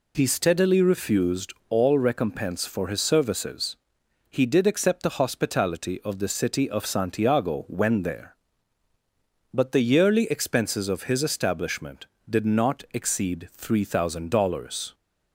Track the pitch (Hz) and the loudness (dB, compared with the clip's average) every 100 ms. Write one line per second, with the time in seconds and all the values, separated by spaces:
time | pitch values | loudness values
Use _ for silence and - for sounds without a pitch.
0 | _ - 131 - 165 175 190 185 185 180 | _ 0 0 2 2 4 4 4 4 2
1 | - 101 90 90 95 - _ 113 127 147 | 2 2 2 -2 -6 -16 _ 2 4 4
2 | 123 - 113 - 101 87 - - 92 101 | 2 0 -4 -2 -6 -6 -6 -6 -4 -4
3 | - 156 120 95 - - - - _ _ | 2 2 2 -4 -6 -8 -10 -10 _ _
4 | _ _ _ - 123 160 196 - 185 - | _ _ _ 0 2 4 2 2 0 0
5 | 170 - 131 - 151 135 95 82 - 92 | -4 -2 -2 -2 -2 0 -2 -2 -6 -6
6 | 104 98 98 - 120 - 135 104 - 104 | -8 -6 -4 -2 -2 -2 -2 -4 -4 -2
7 | 92 - 110 147 87 71 - 87 107 113 | -2 0 2 2 0 -6 -6 -2 2 2
8 | 85 62 57 _ _ _ _ _ _ _ | -2 -8 -14 _ _ _ _ _ _ _
9 | _ _ _ _ _ 123 131 143 120 139 | _ _ _ _ _ -2 2 2 4 4
10 | 196 220 226 147 - 123 104 107 98 92 | 6 4 0 -2 0 0 0 -2 -2 -4
11 | - 127 151 - 101 82 85 - 73 67 | -2 -2 -2 -2 -2 -2 -4 -6 -10 -14
12 | - _ - 110 107 107 120 143 - 120 | -20 _ -2 0 2 2 0 -2 -10 -8
13 | - - 95 87 92 - - 110 98 98 | -4 -2 -4 -4 -10 -16 -2 0 2 0
14 | 85 82 85 107 95 78 60 - - _ | -2 -4 0 2 2 -2 -8 -10 -10 _
15 | _ _ _ | _ _ _